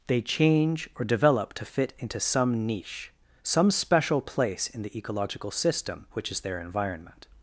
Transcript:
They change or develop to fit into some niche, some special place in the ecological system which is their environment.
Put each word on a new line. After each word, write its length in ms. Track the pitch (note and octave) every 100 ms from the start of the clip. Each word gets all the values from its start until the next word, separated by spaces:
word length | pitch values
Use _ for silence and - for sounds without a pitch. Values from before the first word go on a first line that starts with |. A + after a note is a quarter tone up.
| -
They 140 | B2
change 680 | - - D#3 D#3 D#3 D#3+ -
or 100 | -
develop 480 | A2 A#2 D3 B2 G2+
to 120 | -
fit 280 | A2 - C3 -
into 200 | A2+ G#2
some 460 | - C3+ B2+ A2+
niche, 460 | A2 G#2 - - - _ _ _
some 280 | - D#3+ G3
special 500 | - - E3 - C#3+
place 460 | - - A#2 F#2 -
in 160 | A#2
the 140 | G#2 A2+
ecological 540 | - G#2 G2+ - G2+
system 560 | - E3+ D#3 - E2 -
which 180 | - -
is 100 | F#2+
their 180 | G2 F2+
environment. 680 | E2+ G2 G2+ E2+ F2 - - -